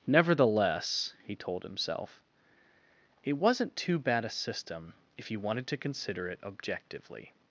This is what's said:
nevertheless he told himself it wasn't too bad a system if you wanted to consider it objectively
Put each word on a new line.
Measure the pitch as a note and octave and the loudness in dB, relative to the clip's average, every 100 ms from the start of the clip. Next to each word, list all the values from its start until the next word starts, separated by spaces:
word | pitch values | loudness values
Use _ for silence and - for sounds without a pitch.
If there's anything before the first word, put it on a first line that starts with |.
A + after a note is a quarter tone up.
| - | 6
nevertheless | D3 E3+ E3 A#2+ G#2+ F#2+ D#2+ - - - - | 6 6 6 6 8 4 2 -2 -4 -6 -10
he | - | -12
told | F#2+ - F2+ | -8 -6 -6
himself | - G2 - - - - _ _ _ _ _ _ _ _ _ _ | -6 -6 -4 -4 -6 -14 _ _ _ _ _ _ _ _ _ _
it | C#3 C#3+ | -4 2
wasn't | G3+ B3 A#3 | 4 4 -2
too | - - E3+ | -2 0 0
bad | C3 A#2 | 2 0
a | G#2+ | 0
system | - - - - E2 E2 - _ - | -6 -6 -6 -8 -10 -12 -18 _ -18
if | - | -8
you | A2 | -4
wanted | G#2 A2+ B2+ | -2 -4 -4
to | C#3+ | -4
consider | C#3+ C3+ - F#2 F2+ | -4 -6 -6 -6 -6
it | F2 | -8
objectively | G2+ F#2+ - F#2 _ - - A1 G#1+ _ _ | -10 -10 -6 -6 _ -16 -14 -16 -16 _ _